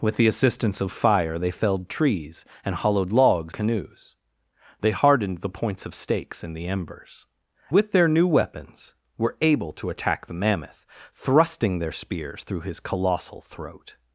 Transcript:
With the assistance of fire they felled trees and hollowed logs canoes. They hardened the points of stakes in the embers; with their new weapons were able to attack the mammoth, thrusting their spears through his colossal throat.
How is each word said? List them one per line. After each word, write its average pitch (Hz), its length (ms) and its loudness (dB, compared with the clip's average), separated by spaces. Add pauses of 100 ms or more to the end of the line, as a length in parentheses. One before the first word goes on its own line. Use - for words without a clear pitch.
With 107 140 0
the 117 100 4
assistance 110 560 2
of 95 100 -2
fire 90 460 2
they 90 140 0
felled 95 360 -2
trees 87 560 -2 (220)
and 95 80 -2
hollowed 98 400 0
logs 95 420 4
canoes. 107 680 -4 (640)
They 107 120 2
hardened 110 460 2
the 98 100 -6
points 98 360 -6
of 90 120 -10
stakes - 480 -4
in 82 80 -8
the 82 160 -6
embers; - 580 -8 (440)
with 214 220 2
their 175 160 4
new 160 200 4
weapons - 680 -2 (220)
were 113 240 -2
able 127 320 2
to - 160 -8
attack - 380 -2
the - 80 -10
mammoth, 90 520 -2 (280)
thrusting 131 640 2
their 82 140 -4
spears - 520 -8
through 87 240 -6
his 87 120 -8
colossal 92 600 -2
throat. - 560 -14 (180)